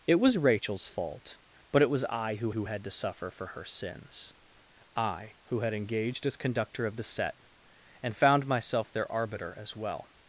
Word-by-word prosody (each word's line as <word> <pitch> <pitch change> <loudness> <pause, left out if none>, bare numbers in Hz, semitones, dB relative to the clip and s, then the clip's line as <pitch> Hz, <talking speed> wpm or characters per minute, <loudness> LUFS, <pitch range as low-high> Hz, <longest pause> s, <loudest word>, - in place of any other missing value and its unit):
It 170 +1 +7
was 260 -4 +7
Rachel's 105 - +3
fault, - - -7 0.3
but 140 - +7
it 145 - +8
was 140 -1 +1
I 110 -2 -2
who 110 +1 -2
who 110 -1 -3
had 105 -1 -6
to 100 - -7
suffer - - -1
for - - -10
her - - -11
sins. - - -2 0.6
I, 110 +1 -2 0.2
who 120 -2 -1
had 115 -1 0
engaged 110 +4 -2
as 140 - 0
Conductor 120 -2 -1
of 110 0 -5
the 115 - -5
Set 105 - +3 0.7
and 120 -3 -3
found 140 +3 +7
myself 115 -4 +1
their 110 - -2
Arbiter 105 -6 -4
as 105 - -6
well. 110 -1 -6
115 Hz, 185 wpm, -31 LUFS, 105-130 Hz, 0.7 s, it